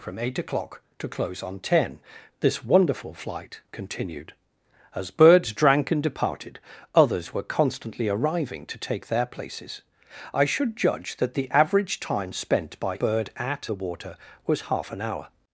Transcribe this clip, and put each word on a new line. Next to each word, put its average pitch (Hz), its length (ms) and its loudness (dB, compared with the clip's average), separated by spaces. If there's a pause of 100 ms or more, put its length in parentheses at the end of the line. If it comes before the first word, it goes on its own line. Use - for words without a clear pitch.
"From 95 160 -8
eight 127 220 -2
o'clock - 420 -6 (160)
to - 100 -8
close 92 360 -4
on 95 160 -8
ten 113 400 2 (400)
this - 260 0
wonderful 139 480 2
flight 85 480 -10 (100)
continued; 85 640 -8 (640)
as 95 160 -6
birds 160 420 8
drank 143 380 4
and 147 100 2
departed, - 580 -4 (360)
others 113 400 4
were 98 80 0
constantly 123 680 -2
arriving 117 560 -2
to - 140 -12
take - 300 -6
their 120 180 0
places. - 560 -12 (500)
I 139 120 4
should 226 300 -2
judge - 420 -2
that 127 180 -2
the 135 160 -2
average 190 480 2
time 95 340 -4
spent - 460 -2
by 95 200 -4
bird 110 400 0
at 135 320 -6
the 98 120 -6
water 90 360 -8 (320)
was 156 140 0
half - 280 -2
an 95 100 -10
hour." 98 280 -6 (240)